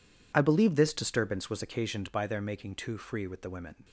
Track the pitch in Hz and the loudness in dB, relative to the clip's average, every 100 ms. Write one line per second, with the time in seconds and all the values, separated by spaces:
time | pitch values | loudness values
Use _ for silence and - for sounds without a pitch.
0 | _ - - 151 147 156 220 147 151 - | _ -20 2 4 6 6 6 6 2 2
1 | - 120 104 98 - 107 - - 110 107 | -2 0 0 -4 -4 -6 -4 -4 -4 -4
2 | 95 107 104 107 101 104 101 95 - 107 | -4 -4 -2 -4 -4 -6 -8 -8 -8 -8
3 | - 113 95 92 95 92 82 - - | -6 -6 -6 -8 -10 -10 -12 -16 -20